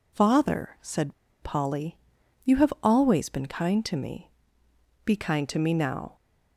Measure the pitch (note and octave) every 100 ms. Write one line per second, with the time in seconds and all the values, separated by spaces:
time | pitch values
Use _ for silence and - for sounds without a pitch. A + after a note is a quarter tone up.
0 | _ - G#3+ C4+ - - - - - -
1 | D3 - _ _ - D3 C#3 D3 D#3 _
2 | _ _ _ _ - C4 - - G#3+ A#3+
3 | C#4 E3+ - C3+ C3+ - E3+ G#3 A3 D3+
4 | A#2 - - _ _ _ _ _ _ _
5 | - G#3 - D3+ C#3+ D#3 D#3+ E3 C#3 -
6 | - _ _ _ _